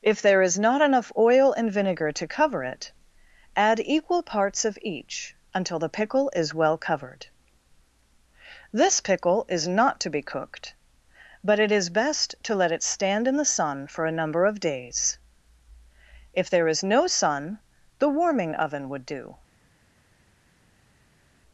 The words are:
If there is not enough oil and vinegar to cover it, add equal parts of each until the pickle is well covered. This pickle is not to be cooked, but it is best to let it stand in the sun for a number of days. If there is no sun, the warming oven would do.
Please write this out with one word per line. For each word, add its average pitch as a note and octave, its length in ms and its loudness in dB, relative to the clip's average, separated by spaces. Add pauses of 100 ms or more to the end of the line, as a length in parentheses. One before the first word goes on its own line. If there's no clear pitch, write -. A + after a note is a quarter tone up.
If G#3+ 200 2
there G3 180 6
is F3+ 160 2
not A#3 240 2
enough C#4 340 2
oil B3 380 6
and A3+ 180 -2
vinegar F#3+ 400 0
to D#3 160 -6
cover B3+ 360 0
it, - 280 -10 (640)
add G#3+ 240 4
equal D#4+ 440 -2
parts G3+ 420 -2
of G#3 160 -4
each - 540 -10 (180)
until F3+ 240 -4
the D#3+ 160 -4
pickle C4 420 -2
is D#3 200 -2
well D#3+ 200 2
covered. C3 520 -6 (1400)
This D#4 280 2
pickle F#3 480 2
is E3+ 200 -2
not G#3+ 320 2
to - 100 -6
be D3 140 -4
cooked, - 500 -12 (680)
but G#3 160 4
it G#3+ 120 4
is F#3+ 200 0
best B3 500 -2
to A3 140 -4
let F3+ 160 2
it E3 100 -2
stand G3+ 460 -2
in C4+ 100 0
the D4 160 0
sun C#3+ 320 -4
for D#3+ 220 -4
a D#3+ 100 -2
number D#3+ 280 0
of G#3 140 0
days. B2+ 600 -4 (1120)
If F#3 160 -2
there E3+ 180 2
is D#3+ 160 0
no A3 220 2
sun, E3 540 -2 (400)
the D4 100 2
warming C#4 460 0
oven C#3 340 -4
would C3+ 160 -10
do. B2+ 320 -12 (2250)